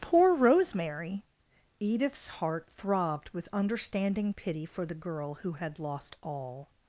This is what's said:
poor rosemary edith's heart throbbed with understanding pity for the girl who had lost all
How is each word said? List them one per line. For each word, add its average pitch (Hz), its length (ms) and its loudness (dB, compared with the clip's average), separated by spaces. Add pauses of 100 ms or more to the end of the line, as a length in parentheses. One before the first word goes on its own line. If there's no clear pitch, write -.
poor 359 320 8
rosemary 196 880 2 (560)
edith's 233 480 0
heart 165 420 -4
throbbed 180 600 -2
with - 240 -8
understanding 202 800 0
pity 160 340 -4
for 180 200 -6
the 165 100 -8
girl 151 400 -6
who 180 180 -6
had 151 240 -8
lost 143 460 -8
all 139 460 -8 (200)